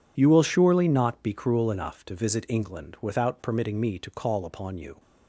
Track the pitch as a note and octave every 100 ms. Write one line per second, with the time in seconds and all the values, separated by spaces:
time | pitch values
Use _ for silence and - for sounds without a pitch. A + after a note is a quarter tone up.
0 | _ - C#3 D#3+ D3+ - F3+ F3+ F3 C3+
1 | A#2+ - A2 G2 B2+ A#2 A2+ G2 D#2 -
2 | - F2+ A2 A2 - A2+ F#2+ F2+ - -
3 | G#2+ A2 A#2+ - - A2+ A2 G#2 A#2 F#2
4 | - - A#2+ G#2+ F2+ - F#2+ F#2 C#2+ C#2
5 | _ _